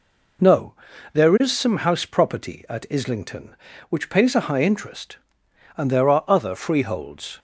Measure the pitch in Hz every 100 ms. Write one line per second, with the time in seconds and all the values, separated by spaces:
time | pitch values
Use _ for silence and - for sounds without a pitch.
0 | _ _ _ _ 185 139 92 _ - -
1 | - 147 160 208 262 - 247 180 147 175
2 | - - 165 - - - - 117 - 143
3 | 127 113 90 95 - _ - - - 165
4 | - 185 247 240 - 139 165 214 - -
5 | - - _ _ _ _ _ - 139 127
6 | 135 143 - 196 104 92 - 156 107 90
7 | 71 76 - -